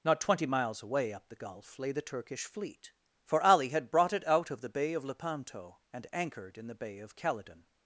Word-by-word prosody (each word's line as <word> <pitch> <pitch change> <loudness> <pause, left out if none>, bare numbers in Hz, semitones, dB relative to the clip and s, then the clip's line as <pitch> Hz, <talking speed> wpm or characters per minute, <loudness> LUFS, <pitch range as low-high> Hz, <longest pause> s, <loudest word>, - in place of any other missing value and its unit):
Not 160 0 +4
twenty 185 -6 +3
miles 125 -6 0
away 135 -5 -1
up 100 - -15
the - - -15
gulf 100 +2 -14
lay 135 0 -3
the 150 +2 -3
Turkish 125 -5 -7
fleet, - - -10 0.3
for 155 - +2
Ali 185 -9 +8
had 150 -5 -2
brought 175 +3 +5
it 200 -4 -2
out 160 +2 +4
of 140 - -8
the 125 - -8
Bay 145 +8 -1
of 160 -4 -3
Lepanto, 135 - -8
and 125 -1 -11
anchored 155 - -6
in 110 +1 -12
the 120 - -11
Bay 100 -1 -10
of 105 0 -16
Calydon. - - -5
135 Hz, 220 wpm, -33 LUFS, 115-160 Hz, 0.3 s, Ali